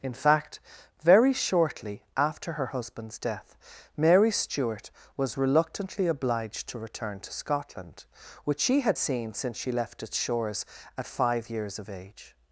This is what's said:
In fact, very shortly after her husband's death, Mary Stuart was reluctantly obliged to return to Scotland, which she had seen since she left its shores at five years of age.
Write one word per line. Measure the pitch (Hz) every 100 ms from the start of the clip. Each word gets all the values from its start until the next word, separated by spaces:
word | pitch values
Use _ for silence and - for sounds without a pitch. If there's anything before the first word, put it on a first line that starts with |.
In | 131
fact, | 120 147 151 - - - - - _
very | 160 202 262
shortly | 254 - 180 156 - 107 104 _ -
after | 147 - -
her | 151 127
husband's | 131 117 - 110 -
death, | 120 107 - - - - - -
Mary | 160 185 226
Stuart | - - - 120 107 - - - -
was | 135 139
reluctantly | 135 143 165 - 190 - 180
obliged | 143 127 117 110 - -
to | 117
return | 110 - 110 98
to | -
Scotland, | - - 143 - - 87 - - - - -
which | - 143
she | - 277
had | 233 160
seen | - 123 113
since | - 127 113
she | 131
left | 120 113 -
its | 110 -
shores | - 117 110 107 - - - -
at | 123
five | - 123 120 110
years | 113 104 -
of | 101
age. | 95 95 - - _ _